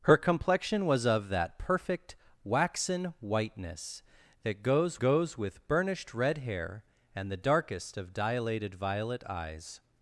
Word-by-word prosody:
Her 155 Hz, -, +10 dB
complexion 185 Hz, +4 st, +2 dB
was 135 Hz, -6 st, +3 dB
of 110 Hz, -4 st, +3 dB
that 90 Hz, -2 st, -1 dB
perfect, 185 Hz, -1 st, -1 dB, 0.3 s
waxen 180 Hz, +1 st, +1 dB
whiteness 105 Hz, -6 st, -4 dB, 0.4 s
that 105 Hz, -3 st, -3 dB
goes 150 Hz, +7 st, +3 dB
goes 145 Hz, +6 st, +3 dB
with 100 Hz, -4 st, -7 dB
burnished 180 Hz, +1 st, +1 dB
red 135 Hz, +7 st, +2 dB
hair 105 Hz, -3 st, -6 dB, 0.3 s
and 95 Hz, 0 st, -6 dB
the -, -, -2 dB
darkest 95 Hz, -, +1 dB
of 95 Hz, -2 st, -9 dB
dilated 110 Hz, -2 st, -1 dB
violet 105 Hz, +6 st, -3 dB
eyes. 80 Hz, -4 st, -8 dB
115 Hz, 130 wpm, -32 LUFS, 100-160 Hz, 0.4 s, Her